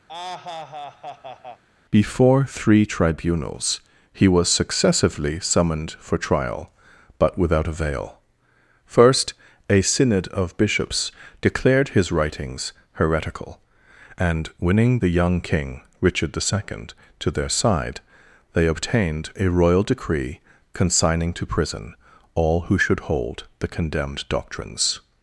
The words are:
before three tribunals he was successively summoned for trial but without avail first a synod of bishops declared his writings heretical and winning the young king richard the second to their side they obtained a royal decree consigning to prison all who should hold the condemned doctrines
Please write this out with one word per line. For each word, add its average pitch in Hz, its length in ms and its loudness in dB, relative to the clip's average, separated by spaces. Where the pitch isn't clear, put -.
before 127 540 4
three 107 400 4
tribunals 82 960 -2
he 98 160 4
was 87 220 4
successively 85 880 0
summoned 80 520 0
for - 260 -4
trial 67 520 -4
but - 220 2
without 80 280 2
avail 73 520 -6
first - 480 4
a 98 100 6
synod 104 480 2
of 90 300 -4
bishops - 520 -2
declared 135 500 2
his 90 220 2
writings 76 600 -4
heretical - 720 -4
and 82 400 0
winning 113 400 2
the 95 120 2
young 87 320 2
king 67 400 -4
richard 87 320 0
the - 160 -6
second 101 460 -6
to - 100 -2
their 71 200 -4
side 76 500 0
they 82 140 4
obtained 80 680 -2
a 95 120 2
royal 87 340 4
decree 73 560 -4
consigning 85 640 0
to - 120 -8
prison - 500 -4
all 82 280 2
who 95 160 2
should - 240 2
hold 62 320 -4
the - 80 -4
condemned 73 640 -4
doctrines - 720 -6